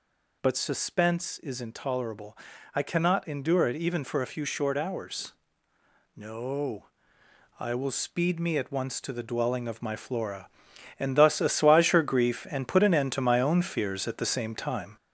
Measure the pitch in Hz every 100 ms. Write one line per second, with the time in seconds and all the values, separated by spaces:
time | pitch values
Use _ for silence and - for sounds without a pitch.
0 | _ _ _ _ 131 127 - 135 - -
1 | 175 170 - - 156 123 117 - 139 127
2 | 117 107 104 - - - - 151 - 170
3 | 170 190 - 143 139 180 131 139 170 170
4 | 135 147 127 - 143 - 139 139 175 170
5 | 90 - - _ _ _ _ _ _ _
6 | _ - 107 113 123 143 143 104 _ _
7 | _ _ _ _ _ - 120 123 135 127
8 | - - 175 165 170 151 127 139 131 -
9 | - 120 113 120 120 127 120 110 113 107
10 | - 120 107 98 92 _ _ - - -
11 | 135 131 151 - 165 - 151 160 170 175
12 | 143 131 123 117 - 139 131 190 202 165
13 | 135 131 123 120 135 175 175 - 104 95
14 | - - 113 - 113 113 - 120 90 107
15 | _